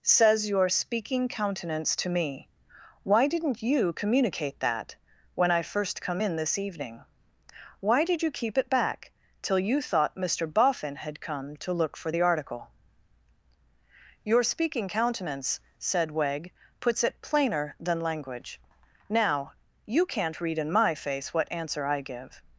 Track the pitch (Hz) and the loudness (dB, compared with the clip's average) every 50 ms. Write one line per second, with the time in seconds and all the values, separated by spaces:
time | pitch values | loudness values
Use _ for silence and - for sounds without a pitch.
0 | _ - - - 226 214 220 214 208 208 202 196 185 180 - - - _ 233 233 | _ 2 4 6 8 6 6 4 2 0 2 4 4 4 2 0 -2 _ -4 -4
1 | 214 - 262 254 254 247 - - 214 202 196 - - 170 160 156 160 - - - | -2 -2 -2 0 0 -2 -2 -2 -2 -2 -2 -2 -2 -2 -2 -2 -2 -2 -4 -2
2 | - 180 175 180 165 143 135 - - _ _ _ _ _ - - - - - _ | -2 0 0 2 0 0 -4 -8 -12 _ _ _ _ _ -20 -20 -20 -20 -20 _
3 | _ 185 202 226 262 294 311 330 330 302 233 - 214 233 285 285 202 175 160 - | _ 4 4 4 4 4 2 0 0 0 -2 0 0 0 2 2 2 2 0 0
4 | - 208 226 277 262 220 - - 160 139 - _ 131 123 117 113 - - - _ | 0 2 4 4 2 2 0 -2 -4 -4 -4 _ 0 0 0 0 -4 -10 -14 _
5 | _ _ - _ _ _ _ - 180 175 175 170 165 - - 202 202 - - - | _ _ -20 _ _ _ _ 2 2 4 4 0 0 0 -2 -2 -2 -2 -4 -6
6 | - - 175 185 214 196 165 160 156 151 - 202 196 202 175 160 139 117 113 120 | -4 -4 -2 0 0 0 0 -2 -2 -2 -2 -4 -4 -6 -6 -8 -8 -8 -10 -16
7 | - _ _ _ _ _ _ _ _ - - - - - - _ - 202 233 277 | -20 _ _ _ _ _ _ _ _ -20 -20 -20 -20 -20 -16 _ 2 2 4 4
8 | 330 320 359 311 330 320 - - 240 220 - 269 - _ 269 254 202 135 - _ | 4 2 2 0 0 -2 -2 -2 -6 0 0 0 0 _ 2 2 2 0 -2 _
9 | - - _ _ _ _ _ _ - - 190 185 190 202 254 294 262 - - 160 | -12 -20 _ _ _ _ _ _ -4 0 0 0 2 2 0 0 0 2 2 2
10 | 151 - _ 185 185 170 - - 170 160 156 214 240 269 247 - - 143 143 143 | 2 2 _ -4 -4 -4 -2 -2 -4 0 4 4 4 4 4 0 -6 -8 -8 -6
11 | - 156 151 - - - 151 139 135 143 147 - - 180 180 170 165 156 - - | -8 -10 -8 -8 -8 -6 -6 -6 -6 -8 -10 -8 -6 -4 0 0 0 0 -2 -6
12 | - 160 160 170 175 175 170 156 143 - 123 120 120 - _ _ _ _ _ _ | -6 -4 0 2 2 2 2 0 -2 -6 -10 -10 -10 -16 _ _ _ _ _ _
13 | _ _ _ _ _ _ _ _ _ _ _ _ _ _ _ _ _ _ - - | _ _ _ _ _ _ _ _ _ _ _ _ _ _ _ _ _ _ -20 -20
14 | - - - _ _ 208 220 247 233 - - - 330 311 - 254 202 185 - 214 | -20 -20 -20 _ _ 2 4 4 4 2 0 -2 -2 -2 -2 -4 -4 -2 0 0
15 | 233 240 233 - 190 160 139 139 139 - - - _ _ _ _ - - - 180 | 0 0 0 -2 -4 -4 -4 -4 -4 -4 -6 -6 _ _ _ _ -6 -2 0 0
16 | 165 156 151 160 147 139 143 151 170 175 _ _ - _ _ _ - 240 226 - | 0 0 0 0 0 0 0 -4 -8 -12 _ _ -20 _ _ _ 0 0 0 2
17 | - - - _ - - - 294 285 240 180 151 147 147 - _ 165 175 170 165 | -2 -2 -2 _ -6 0 2 2 2 2 2 0 -2 -4 -8 _ -2 -2 -2 0
18 | 165 165 160 156 143 131 123 120 - - - - - _ _ _ _ _ _ _ | 0 -2 -2 -4 -6 -8 -10 -10 -10 -12 -16 -16 -20 _ _ _ _ _ _ _
19 | _ _ 214 226 220 180 151 143 139 - - _ _ _ _ _ _ - 220 320 | _ _ 0 2 2 4 2 0 -2 -6 -14 _ _ _ _ _ _ -2 0 0
20 | 370 - - 233 175 160 160 - 175 165 160 156 147 151 175 214 226 185 156 - | 0 0 -2 -2 -2 -2 -4 -4 -4 -2 -2 -2 -2 2 2 2 2 2 0 -2
21 | - 147 135 139 135 - - 165 156 - 170 170 165 156 - 156 139 143 147 143 | -4 -6 -6 -6 -6 -2 -2 -2 -2 0 -4 -8 -6 -6 -6 -4 -2 -2 -2 -2
22 | 135 135 127 120 131 131 - - _ - - | -4 -8 -10 -10 -10 -14 -18 -20 _ -20 -20